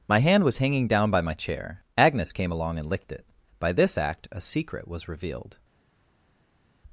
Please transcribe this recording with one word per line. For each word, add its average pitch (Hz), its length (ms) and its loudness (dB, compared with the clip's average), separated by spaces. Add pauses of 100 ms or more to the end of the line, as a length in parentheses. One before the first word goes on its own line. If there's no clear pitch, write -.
My 107 120 4
hand 185 240 4
was 135 140 2
hanging 135 300 0
down 107 240 2
by 92 100 4
my 80 140 -2
chair; - 480 -8 (120)
Agnes 131 360 4
came 90 200 -4
along 82 280 -4
and 76 100 -8
licked - 220 -6
it; - 120 -12 (360)
by 85 120 0
this 165 280 2
act 76 320 -4
a 98 100 -8
secret - 460 -4
was 85 200 -10
revealed. 80 520 -10 (1300)